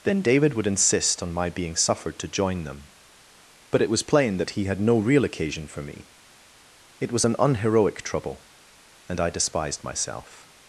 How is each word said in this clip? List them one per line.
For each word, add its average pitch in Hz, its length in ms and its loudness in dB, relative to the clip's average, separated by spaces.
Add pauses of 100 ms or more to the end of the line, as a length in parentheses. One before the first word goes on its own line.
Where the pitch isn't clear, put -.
Then 101 200 2
David 139 320 4
would 107 120 0
insist - 540 2
on 87 120 -4
my 87 160 -2
being 85 260 -6
suffered - 440 -2
to - 80 -8
join 92 360 -2
them, 71 240 -12 (800)
but 123 140 2
it 101 60 0
was 107 120 0
plain 123 360 2
that 87 140 -2
he 101 140 -4
had 95 140 -2
no 113 200 4
real 120 240 4
occasion 80 440 -4
for - 160 -10
me. - 260 -14 (920)
It 123 120 -4
was 117 140 2
an 117 140 2
unheroic 110 640 2
trouble, - 440 -8 (600)
and 87 120 -4
I 85 80 2
despised - 560 -4
myself. - 680 -10 (180)